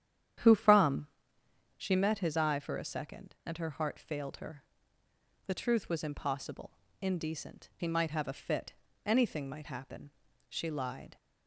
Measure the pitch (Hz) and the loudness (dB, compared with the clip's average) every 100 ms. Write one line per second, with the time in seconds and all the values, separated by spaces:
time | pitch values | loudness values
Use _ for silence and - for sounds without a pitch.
0 | _ _ _ - 233 220 - 208 156 143 | _ _ _ 6 8 8 8 8 8 0
1 | 147 _ _ _ _ _ _ _ - 185 | -6 _ _ _ _ _ _ _ 0 2
2 | 196 214 170 156 156 143 - 139 - 123 | 2 0 0 0 0 -2 -4 -8 -6 -8
3 | 151 - - - - 165 170 - 151 - | -8 -14 -16 -14 -10 -4 -6 -2 -4 -4
4 | - 147 139 - - 147 _ _ _ _ | -8 -6 -6 -8 -12 -12 _ _ _ _
5 | _ _ _ _ - 185 - 233 - 165 | _ _ _ _ -6 -2 2 2 2 -2
6 | 151 147 143 139 - - - _ _ _ | -2 -2 -2 -2 -6 -10 -14 _ _ _
7 | 190 180 156 160 143 - - _ 165 165 | -2 -2 -2 -6 -10 -16 -20 _ -2 0
8 | 160 156 135 135 - 151 - - _ _ | 0 -2 -4 -6 -2 -2 -2 -20 _ _
9 | 208 240 240 160 139 147 147 127 135 - | 0 2 2 0 -6 -10 -8 -8 -8 -14
10 | 147 _ _ _ _ - 165 147 127 135 | -14 _ _ _ _ -6 -4 -2 -4 -6
11 | 135 - _ _ | -14 -20 _ _